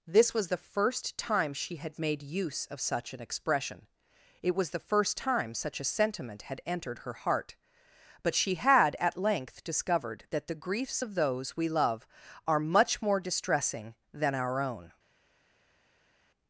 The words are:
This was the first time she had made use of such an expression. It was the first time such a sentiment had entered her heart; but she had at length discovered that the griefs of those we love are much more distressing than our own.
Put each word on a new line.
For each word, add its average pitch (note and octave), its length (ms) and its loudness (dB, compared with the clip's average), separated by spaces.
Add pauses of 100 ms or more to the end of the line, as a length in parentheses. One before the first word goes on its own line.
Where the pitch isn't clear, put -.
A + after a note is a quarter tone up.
This G3 260 6
was G#3 140 0
the F3 100 0
first - 600 -2
time E3+ 360 0
she - 220 -6
had D3+ 240 -8
made D3+ 240 0
use D#3 440 -4
of C3 140 -10
such - 320 -4
an A#2+ 80 -12
expression. - 680 -2 (540)
It F3 140 2
was F3+ 160 0
the E3+ 80 -4
first - 360 2
time F#3+ 380 -2
such - 260 -6
a - 60 -6
sentiment D3 580 -2
had - 220 -8
entered D#3+ 340 -4
her B2 140 -8
heart; - 420 -2 (680)
but A3 100 2
she - 220 0
had F#3+ 440 6
at - 160 0
length F#3 480 -2
discovered D3 680 -2
that D3+ 160 -2
the - 80 -4
griefs G#3 480 -4
of G#3+ 140 -6
those C3+ 420 0
we E3 100 0
love C#3 400 2 (400)
are D#3 140 4
much F3 400 4
more G3+ 180 2
distressing C#3+ 760 -2 (180)
than D3 220 0
our C3 260 0
own. G#2 320 -4 (1600)